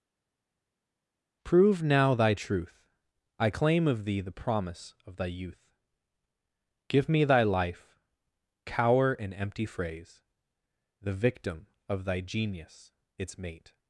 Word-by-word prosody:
Prove 185 0 +6
now 140 -3 +5
thy 110 -3 +4
truth; 90 -3 -5 0.5
I 110 -1 +3
claim 160 +7 +2
of 115 -7 0
thee 100 -1 -3
the 95 0 -11
promise 95 -5 -5
of 90 - -19
thy 95 - -4
youth; 90 0 -12 1.2
Give 135 0 +2
me 155 -1 +4
thy 135 -5 +6
life, 90 -4 -3 0.7
cower 130 +3 +3
in 105 -5 -9
empty 100 +3 -6
phrase, 85 -5 -10 0.8
The 100 -1 -5
victim 100 -4 -3 0.2
of 95 -2 -5
thy 95 -2 -3
genius, 95 -3 -7 0.3
its 95 -2 -9
mate!" 85 -3 -14
100 Hz, 120 wpm, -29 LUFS, 90-130 Hz, 1.2 s, Prove